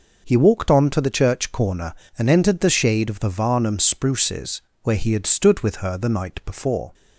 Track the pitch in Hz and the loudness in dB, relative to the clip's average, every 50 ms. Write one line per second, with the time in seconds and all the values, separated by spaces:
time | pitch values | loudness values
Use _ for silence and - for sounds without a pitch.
0 | _ _ _ _ _ - 127 117 139 202 226 - - - 156 139 143 143 - 156 | _ _ _ _ _ 0 2 6 6 4 4 4 2 4 4 4 4 2 0 -2
1 | 135 139 - - 139 123 123 - - - - - 117 98 92 85 85 80 - - | -2 -2 0 2 2 2 2 -2 -6 -10 -4 -2 -2 -2 -2 -4 -6 -10 -10 -14
2 | - - _ - 113 120 156 180 175 208 190 170 - 180 - - - 117 110 110 | -20 -18 _ -4 0 2 2 4 4 2 0 2 0 0 0 2 0 0 0 0
3 | 110 110 104 98 117 107 87 98 107 120 123 123 117 110 107 95 - - - - | -2 -4 -4 -4 -4 -4 -2 -2 -2 0 0 0 0 -2 0 0 2 0 0 0
4 | - 135 135 - - - 92 87 - - - - _ _ _ _ _ 117 110 101 | -2 -2 0 0 -2 -2 -2 -6 -6 -6 -8 -8 _ _ _ _ _ -2 -2 0
5 | - 113 110 107 98 - - - - 202 202 - - 107 - - - 92 92 92 | 0 0 -2 0 0 0 0 4 4 2 2 4 -2 -4 -4 -4 -6 -6 -6 -4
6 | 113 120 113 95 92 90 _ - _ - - - - 135 120 85 62 - - _ | -2 -2 -2 -2 -4 -6 _ -10 _ -10 -10 -4 -4 -2 -4 -4 -6 -10 -18 _
7 | _ _ _ | _ _ _